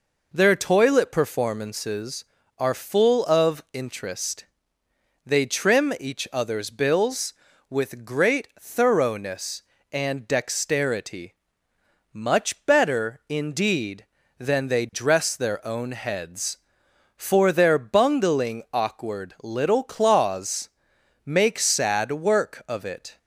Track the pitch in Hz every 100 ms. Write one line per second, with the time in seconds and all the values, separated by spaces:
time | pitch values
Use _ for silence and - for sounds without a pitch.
0 | _ _ _ 151 196 190 - 185 247 277
1 | 175 - 143 - 117 110 107 107 110 104
2 | 113 - - _ _ _ 131 127 - 202
3 | 226 247 180 160 160 151 _ 131 127 -
4 | 101 90 - - _ _ _ _ _ _
5 | _ _ - 143 131 - 190 247 294 247
6 | 135 135 - 131 117 110 104 113 139 165
7 | 226 262 - _ _ _ _ 131 131 123
8 | 113 127 190 269 - _ - - 247 196
9 | 123 107 101 92 - - _ _ _ 139
10 | 139 135 110 131 - - - 143 139 110
11 | - 95 87 _ _ _ _ _ _ _
12 | _ 107 113 185 - - - 294 214 123
13 | 110 120 _ 151 151 135 208 170 104 98
14 | _ _ _ _ 127 139 135 123 117 -
15 | 123 160 - - 120 104 113 113 123 120
16 | 123 98 85 90 - - _ _ _ _
17 | _ _ - 196 190 165 170 151 117 202
18 | 262 294 190 143 117 113 - 123 110 -
19 | 113 101 92 - 113 117 151 240 254 -
20 | 220 202 107 95 98 - - _ _ _
21 | _ _ - 160 220 220 - - 110 104
22 | 110 147 175 214 - - - 110 98 87
23 | - _